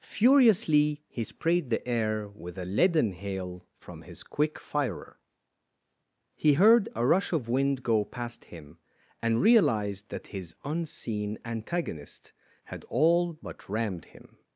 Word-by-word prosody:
Furiously 180 - +4
he 115 - -4
sprayed 165 +5 -1
the 115 - -1
air 110 -3 -1
with 90 -3 -11
a 90 - -5
leaden 120 - +2
hail 90 -1 -6
from - - -12
his - - -6
quick 150 +1 -1
firer. 135 -11 -4 1.2
He 150 -1 +3
heard 210 +8 +5
a 115 +2 0
rush 185 +8 +2
of 130 -8 -1
wind 135 +1 +1
go 110 -4 +1
past 120 +1 -7
him, 75 -4 -13 0.4
and 115 0 +1
realized 105 - +3
that - - -7
his 90 -5 -8
unseen 115 -9 -3
antagonist 115 - -5 0.3
had - - -9
all 170 +4 +2
but - - -10
rammed 105 -5 -3
him. - - -19
120 Hz, 135 wpm, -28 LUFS, 105-160 Hz, 1.2 s, heard